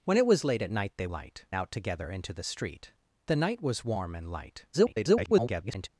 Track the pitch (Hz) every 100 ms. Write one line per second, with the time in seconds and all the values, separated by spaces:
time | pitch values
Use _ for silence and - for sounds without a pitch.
0 | - 214 247 196 143 117 95 107 101 -
1 | 90 82 - - _ 95 95 117 95 87
2 | 90 95 - 98 - - 98 - - _
3 | _ _ - 151 170 233 151 117 117 107
4 | 90 85 82 85 - - - 160 226 -
5 | 104 226 - 214 - 87 104 95 -